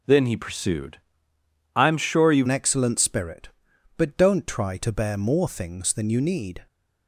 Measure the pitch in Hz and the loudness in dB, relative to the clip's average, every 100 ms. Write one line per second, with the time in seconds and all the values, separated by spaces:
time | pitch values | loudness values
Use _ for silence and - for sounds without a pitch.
0 | - 143 127 107 - - - 80 67 - | 6 4 4 -2 -6 -6 -4 -4 -6 -18
1 | _ _ _ _ _ _ _ 127 147 156 | _ _ _ _ _ _ _ 2 4 2
2 | - 165 160 143 127 135 - 139 120 - | 0 4 4 4 2 0 -2 0 0 0
3 | - 104 85 - - _ _ _ _ - | -2 -2 -6 -12 -20 _ _ _ _ -4
4 | 160 - 185 190 - - 98 92 117 104 | -4 4 4 4 -4 -6 -4 -4 -4 -2
5 | 104 101 104 160 175 - 85 90 92 - | -4 -2 0 0 -2 -6 -10 -6 -6 -2
6 | 107 117 151 185 98 87 _ _ _ _ | -2 0 0 -4 -8 -12 _ _ _ _